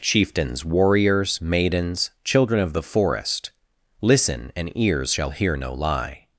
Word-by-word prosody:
"Chieftains, 65 +6 0
warriors, 100 +3 +3
maidens, 90 +1 0
children 120 -5 +3
of 90 -5 -2
the - - -3
forest, - - -1 0.5
listen, 70 - +3
and 85 -1 -6
ears 95 - +1
shall - - 0
hear 90 -7 -1
no 65 -1 -8
lie. 75 -2 -4
90 Hz, 130 wpm, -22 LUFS, 75-100 Hz, 0.5 s, warriors